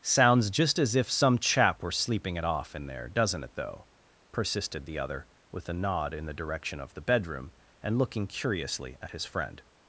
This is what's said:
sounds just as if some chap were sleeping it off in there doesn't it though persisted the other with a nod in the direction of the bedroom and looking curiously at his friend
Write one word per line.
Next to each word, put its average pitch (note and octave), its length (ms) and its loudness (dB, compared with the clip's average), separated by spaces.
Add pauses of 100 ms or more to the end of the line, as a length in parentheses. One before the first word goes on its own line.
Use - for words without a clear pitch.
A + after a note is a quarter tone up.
sounds B2 480 6
just D3 300 2
as B2 180 2
if B2+ 140 2
some B2+ 280 6
chap - 440 4
were E2+ 100 -2
sleeping F#2+ 440 -2
it E2 80 -2
off D#2+ 300 -2
in D2 120 -8
there B1+ 220 -8
doesn't F#2 360 0
it B1 100 -14
though G1+ 320 -8 (460)
persisted G2 540 -4
the D#2 120 -6
other C2+ 280 -6 (260)
with - 160 -8
a E2+ 60 -4
nod F2 400 -2
in D#2 120 -8
the D#2 80 -8
direction D#2 460 -6
of C2 140 -12
the - 80 -12
bedroom E2 500 -2 (300)
and A2 160 0
looking A#2 280 -2
curiously D2 760 -6
at - 100 -14
his - 140 -8
friend C2+ 360 -6 (260)